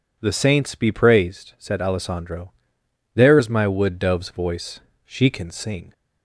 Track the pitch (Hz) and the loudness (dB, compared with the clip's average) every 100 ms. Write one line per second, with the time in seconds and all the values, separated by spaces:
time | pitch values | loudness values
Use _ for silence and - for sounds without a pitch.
0 | _ _ 107 - 139 143 135 - 113 - | _ _ -4 0 2 0 -2 -2 -2 4
1 | 117 113 87 - - _ - 98 95 92 | 6 6 2 -8 -20 _ -8 -4 -4 -4
2 | - 87 85 85 90 _ _ _ _ _ | -6 -8 -8 -12 -14 _ _ _ _ _
3 | _ 113 131 151 113 113 104 95 101 90 | _ 4 6 6 4 0 0 0 -2 0
4 | 92 90 87 - 87 87 - - _ _ | -2 -2 -6 -6 -6 -6 -10 -18 _ _
5 | _ - 127 - 85 - 113 92 - _ | _ 0 0 0 -12 -10 -10 -10 -14 _
6 | _ _ | _ _